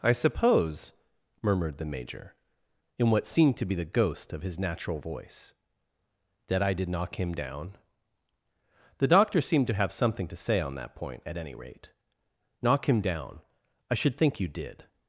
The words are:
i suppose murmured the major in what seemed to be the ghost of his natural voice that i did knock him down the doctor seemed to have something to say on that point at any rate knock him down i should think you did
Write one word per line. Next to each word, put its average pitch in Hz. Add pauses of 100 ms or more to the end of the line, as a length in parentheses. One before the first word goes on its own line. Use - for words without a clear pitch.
i 120
suppose 127 (480)
murmured 87
the 80
major 67 (640)
in 117
what 107
seemed 151
to -
be 92
the 85
ghost 90
of 78
his 85
natural 85
voice 71 (920)
that 92
i 98
did 87
knock 87
him 87
down 76 (1200)
the 135
doctor 185
seemed 135
to 107
have 95
something 110
to 92
say 107
on 69
that 62
point 64
at 80
any 76
rate 60 (680)
knock 127
him 117
down 82 (480)
i 117
should 131
think 151
you 87
did 71 (240)